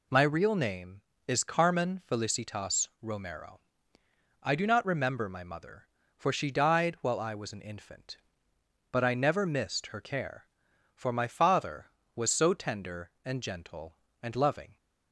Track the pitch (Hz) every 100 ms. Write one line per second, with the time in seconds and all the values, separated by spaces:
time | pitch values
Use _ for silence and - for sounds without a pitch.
0 | _ 131 147 156 208 208 117 92 90 95
1 | _ _ - 127 - - 170 175 175 185
2 | _ 120 110 - 117 107 98 - - _
3 | 110 104 92 78 - - _ _ _ _
4 | _ _ _ _ 135 143 208 233 190 165
5 | 131 131 104 92 87 85 - - _ _
6 | _ _ 143 - 147 131 147 165 170 -
7 | 127 107 110 104 104 104 104 104 - -
8 | - - _ _ _ _ _ _ _ 127
9 | 123 123 139 180 190 143 101 - - 104
10 | - 139 90 - _ _ _ _ _ _
11 | 127 120 120 - 170 185 85 69 - _
12 | _ - 117 - 160 175 - 107 92 87
13 | 87 _ 131 131 113 90 85 82 80 _
14 | _ _ 117 117 143 120 71 _ _ _
15 | _